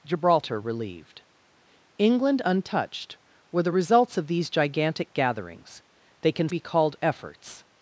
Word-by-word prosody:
Gibraltar 165 -6 +1
relieved, 105 -7 -9 0.8
England 250 +5 +3
untouched, 185 -1 -2 0.3
were 175 - +1
the 175 0 0
results 220 +6 +4
of 185 - -1
these 170 0 -2
gigantic 155 +2 -1
gatherings; 110 - -4 0.4
they 160 - +3
can 160 0 -2
be 170 0 -4
called 155 -3 +1
efforts. - - -5
165 Hz, 125 wpm, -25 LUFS, 140-180 Hz, 0.8 s, results